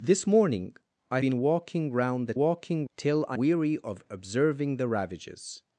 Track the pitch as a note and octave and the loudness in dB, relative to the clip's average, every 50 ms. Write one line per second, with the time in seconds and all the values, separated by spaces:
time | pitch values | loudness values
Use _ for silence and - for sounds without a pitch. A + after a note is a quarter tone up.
0 | A2+ C#3+ F#3+ G3+ - G3 G3+ A3+ G#3+ F3 A#2+ F#2 F#2 - - - _ _ _ _ | 4 2 2 2 4 4 4 6 6 4 0 -2 -4 -8 -12 -20 _ _ _ _
1 | _ _ B2+ C3 C3+ C3 B2+ A#2+ B2+ C#3+ E3 E3+ E3 - - E3+ D#3 C#3+ A#2+ B2 | _ _ 0 2 2 2 2 2 2 2 2 2 -2 -4 -4 -4 -2 0 0 0
2 | B2 B2+ B2+ B2+ B2 A#2 G#2+ B2+ C#3+ D#3+ E3+ E3 - - E3+ D#3+ D3 - _ - | 0 0 0 -2 -4 -4 0 2 2 2 2 -2 -4 -4 -2 -2 -2 -6 _ -4
3 | - D3 D3 D3+ D3+ - C3 G#2+ B2+ D3+ E3+ E3+ D#3 D3+ D#3 - - A2+ G2 - | -2 0 0 0 0 -2 -2 0 2 2 2 2 2 0 -2 -2 -4 -8 -10 -10
4 | - _ G#2 F#2+ F#2 F#2+ G#2 B2+ D3 D#3 D3 C#3 D3 C#3+ C3+ B2 B2+ A#2+ A2+ G#2 | -12 _ -14 -14 -12 -4 0 2 2 2 2 0 -2 -4 -2 -2 -2 -2 0 -2
5 | F#2+ F2+ F#2 E2 - - - - - - - - _ _ _ | -2 -4 -8 -12 -12 -16 -16 -16 -16 -16 -16 -18 _ _ _